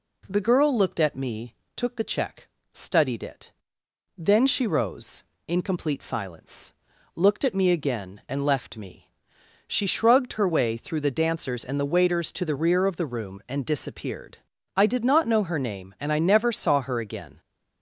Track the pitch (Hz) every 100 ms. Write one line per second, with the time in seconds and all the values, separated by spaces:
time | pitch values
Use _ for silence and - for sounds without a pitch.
0 | _ _ - 202 196 254 294 247 190 -
1 | 151 - 131 110 120 _ _ - 240 -
2 | 220 - 107 - - _ _ - - 175
3 | 135 113 92 - - _ _ _ _ _
4 | _ - 165 214 262 - 233 147 101 80
5 | - - _ _ - 175 180 180 - -
6 | - 117 98 82 _ - - _ _ _
7 | _ - 196 - 254 190 185 175 139 117
8 | 92 98 - 139 143 135 - 113 95 85
9 | _ _ _ _ _ _ _ - 202 -
10 | 226 262 247 - 190 160 120 117 - 160
11 | 143 127 160 165 - 123 - 143 143 175
12 | 180 175 160 - 156 139 165 180 196 180
13 | 147 117 98 98 - 139 127 151 - -
14 | 139 92 58 - _ _ _ - 208 247
15 | 240 302 226 220 170 160 123 98 92 -
16 | 147 151 170 214 233 226 175 143 131 120
17 | 110 104 78 69 _ _ _ _